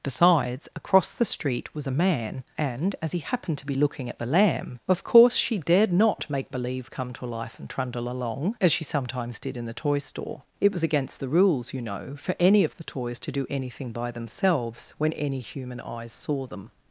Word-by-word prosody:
Besides, 140 -2 +3
across 190 -1 +3
the 235 - +1
street 135 - -2
was 150 -1 -5
a 135 - -2
man, 130 - 0
and, 150 +7 -1
as 160 - -2
he 175 - -1
happened 165 - -3
to 140 - -12
be 140 - -2
looking 135 -3 0
at - - -8
the 120 - -5
Lamb, 160 - +2
of 185 -1 +2
course 240 +1 +9
she 225 -5 +3
dared 180 +5 +4
not 210 +4 +3
make 140 -3 -3
believe 130 0 -4
come 130 -3 -6
to 125 - -8
life 115 -1 -7
and - - -11
trundle 125 -2 -4
along 125 - -3
as 180 -5 +5
she 165 +1 +3
sometimes 125 -6 -3
did - - -6
in 120 - -5
the 115 0 -7
toy 145 0 0
store. 140 - -7 0.2
It 200 - +5
was 175 - -3
against 150 -4 0
the 135 - -4
rules, 165 - +3
you 130 -2 -5
know, 110 +5 -7
for 180 +5 -3
any 195 +3 +7
of - - -3
the 165 - -10
toys 120 -5 -5
to - - -5
do 140 -1 -2
anything 130 -3 -5
by 120 +1 -4
themselves 120 - -2
when 155 +1 +1
any 140 -3 -3
human 125 0 -8
eyes 115 -1 -8
saw 135 +1 -3
them. 100 -5 -11
135 Hz, 215 wpm, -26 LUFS, 125-170 Hz, 0.2 s, course